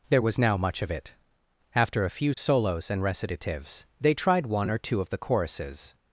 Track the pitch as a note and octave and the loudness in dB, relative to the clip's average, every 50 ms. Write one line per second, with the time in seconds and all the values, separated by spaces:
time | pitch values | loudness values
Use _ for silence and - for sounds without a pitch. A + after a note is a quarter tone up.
0 | _ _ C#3+ C3 A2+ A2+ A2 - B2 A2+ G#2 F#2+ F#2 F2+ - - - D#2+ E2+ - | _ _ 2 4 4 4 2 4 4 4 4 2 0 -2 -2 -2 -4 -4 -4 -8
1 | _ - - _ _ _ _ _ _ _ _ _ _ _ _ B2 A#2 - - A2+ | _ -14 -20 _ _ _ _ _ _ _ _ _ _ _ _ 2 2 2 2 0
2 | G2 E2+ - - D3 D3 C3+ - - - C#3+ B2+ A2 G2 E2+ E2 - - G#2 F#2+ | 0 0 -2 -2 -2 -2 -2 0 0 2 2 4 2 2 -2 -2 -4 -4 -2 0
3 | F#2+ G2 F#2 - - F#2+ F2 - - - D#2+ D2 C#2+ - - - - _ _ _ | 0 -2 -2 -2 -4 -6 -6 -6 -4 -6 -6 -6 -8 -10 -12 -12 -14 _ _ _
4 | - D3+ D#3 - - F#3+ F3+ F3+ D3 A2+ G#2+ G#2 G2+ F#2+ G#2+ A2+ - - B2 G2+ | 0 0 2 2 2 2 2 2 2 0 0 0 0 0 -2 -2 -2 -2 -2 -2
5 | F#2 - - - - - B2+ G#2+ F2 D#2+ - - D2+ C#2 C#2 - - - - _ | 0 -2 -4 -8 -2 0 0 0 0 -2 -4 -6 -6 -8 -8 -12 -12 -14 -16 _
6 | _ _ | _ _